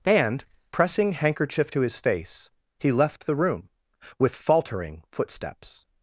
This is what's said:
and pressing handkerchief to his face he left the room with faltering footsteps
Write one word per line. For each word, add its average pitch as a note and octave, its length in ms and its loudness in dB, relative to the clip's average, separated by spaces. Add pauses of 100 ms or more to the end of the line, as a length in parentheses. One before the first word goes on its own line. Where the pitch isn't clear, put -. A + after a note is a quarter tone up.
and C#3 380 2 (280)
pressing F#3+ 420 2
handkerchief D3+ 560 0
to C#3+ 120 -2
his A#2+ 180 -2
face - 520 -4 (280)
he C#3 140 0
left C#3+ 340 0
the D3+ 80 0
room C#3 340 -2 (500)
with B2+ 160 4
faltering F#2 760 0
footsteps - 760 -8 (160)